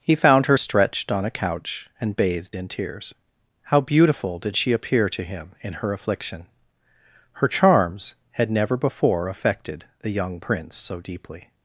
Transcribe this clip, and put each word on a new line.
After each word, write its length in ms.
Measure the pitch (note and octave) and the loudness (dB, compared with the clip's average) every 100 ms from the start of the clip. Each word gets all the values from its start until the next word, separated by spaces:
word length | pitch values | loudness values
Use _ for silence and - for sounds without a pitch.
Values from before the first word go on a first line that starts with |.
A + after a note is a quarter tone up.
He 140 | - | 2
found 320 | D#3 D3+ C3+ C3+ | 4 6 6 6
her 100 | |
stretched 560 | C3+ - G#2 G2 - - | 2 4 2 2 0 -4
on 140 | G2+ | -4
a 60 | G#2 | -4
couch, 600 | - F#2+ E2 - - - _ | -4 -4 -4 -8 -12 -14 _
and 160 | A2 G2+ | -4 0
bathed 400 | F#2+ F2 F2 | 0 0 -6
in 140 | F#2 F#2 | -10 -8
tears. 460 | - F#2+ F#2+ - - _ _ _ _ | -6 -8 -6 -10 -12 _ _ _ _
How 160 | - D3 | 2 2
beautiful 580 | C3+ D3 D#3+ C#3+ F#2+ F2 | 4 4 4 2 -6 -6
did 180 | A2 F#2+ | -4 -2
she 160 | B2+ | 0
appear 360 | A#2 - B2+ G2+ | -2 2 0 2
to 160 | - | -2
him 280 | F2 F#2+ E2 _ | -8 -10 -12 _
in 120 | G#2 | -10
her 180 | F2 G2+ | -6 -6
affliction. 540 | G2+ - G2 - E2+ F2+ _ _ _ _ _ _ _ _ | -4 -4 -4 -6 -10 -16 _ _ _ _ _ _ _ _
Her 160 | - C3+ | -2 -2
charms 680 | - F#3+ C#3+ E2+ F#2 - _ _ | 4 6 6 2 -4 -10 _ _
had 180 | - A2+ | -4 0
never 260 | A2 G#2+ B2+ | 0 0 0
before 520 | C#3 - C3+ F2 F2+ | -2 0 0 0 -4
affected 580 | G2 A2+ G2 - D2+ - _ | -2 -2 -2 -8 -12 -14 _
the 80 | A2 | -6
young 280 | G2+ F#2 F2 | -4 -4 -8
Prince 380 | - F#2 D2 - | -4 -4 -4 -8
so 240 | - F2 | -6 -10
deeply. 480 | E2+ F2+ - E2 - _ | -10 -12 -14 -18 -18 _